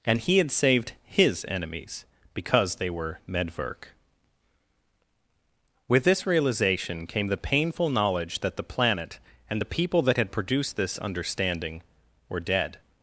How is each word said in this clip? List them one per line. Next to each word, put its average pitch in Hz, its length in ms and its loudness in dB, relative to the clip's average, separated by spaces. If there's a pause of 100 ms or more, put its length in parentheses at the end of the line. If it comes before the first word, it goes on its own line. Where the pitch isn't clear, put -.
And 113 140 4
he 180 180 2
had 165 140 2
saved 127 420 2 (100)
his - 440 2
enemies 82 580 -8 (280)
because 98 420 2
they 92 140 -4
were 80 300 -6 (100)
medvirk. 85 640 -6 (1900)
With 123 180 6
this 185 200 4
realization 104 800 0
came 101 220 -2
the 98 100 0
painful 160 520 0
knowledge 98 500 0
that 95 160 -4
the - 80 -6
planet 104 560 -2 (300)
and 107 120 -2
the 101 60 -2
people 175 380 0
that 123 140 4
had 107 140 0
produced 131 460 -2
this 95 220 -2
understanding 87 840 -4 (480)
were 90 120 -4
dead. 87 360 -2 (260)